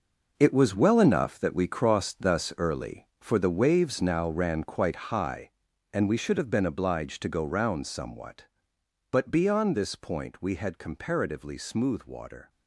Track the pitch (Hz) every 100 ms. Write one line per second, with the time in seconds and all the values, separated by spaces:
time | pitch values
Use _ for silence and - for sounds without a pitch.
0 | _ _ _ _ 143 131 127 95 165 233
1 | 175 78 67 - 90 85 90 - 113 107
2 | - - 95 85 - - 85 69 - -
3 | _ _ - 110 92 85 135 175 165 -
4 | 90 82 85 80 87 80 - - 92 78
5 | - 110 76 62 - _ _ _ _ 101
6 | 101 117 - 208 131 104 90 73 92 82
7 | 76 - 92 82 76 90 117 82 65 -
8 | 62 58 55 - - _ _ _ _ _
9 | _ 127 127 160 196 208 208 127 92 -
10 | - 80 64 - 92 90 104 80 85 76
11 | - 170 92 76 71 69 - 113 135 196
12 | 62 62 58 60 - _